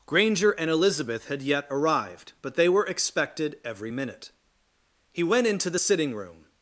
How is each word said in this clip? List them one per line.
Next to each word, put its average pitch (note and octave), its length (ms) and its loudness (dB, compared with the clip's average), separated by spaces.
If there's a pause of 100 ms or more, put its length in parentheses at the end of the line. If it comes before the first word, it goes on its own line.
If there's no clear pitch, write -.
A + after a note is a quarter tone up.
Granger G3+ 460 2
and E3 180 -4
Elizabeth D#3 580 0
had C#3+ 140 -6
yet C#3+ 280 0
arrived, C#3 720 -2
but C3+ 140 -10
they E3+ 140 4
were G3 160 4
expected D#3 760 -4
every A2+ 280 -8
minute. A#2+ 420 -10 (800)
He E3+ 120 -2
went A#3 220 2
into G3 240 0
the E3+ 100 0
sitting D#3+ 360 2
room. F#2 320 -12 (160)